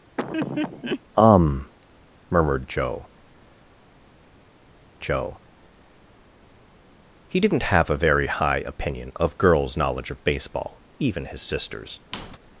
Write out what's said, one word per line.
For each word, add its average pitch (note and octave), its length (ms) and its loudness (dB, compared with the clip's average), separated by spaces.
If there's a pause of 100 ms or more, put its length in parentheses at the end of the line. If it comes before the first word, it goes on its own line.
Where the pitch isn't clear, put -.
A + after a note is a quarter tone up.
(1160)
"Um!" E2+ 520 6 (600)
murmured C#2+ 380 0
Joe - 400 -6 (1900)
Joe. - 380 -4 (1900)
He - 100 -2
didn't F#3 240 2
have E2 260 4
a D#2 80 2
very D2 300 2
high C#2 400 -2
opinion B1+ 480 -8
of - 240 -2
girls' D2+ 380 4
knowledge C2+ 340 -2
of C#2+ 140 -12
baseball, - 560 -4 (180)
even G2+ 280 -2
his - 160 -10
sister's. - 580 -6 (600)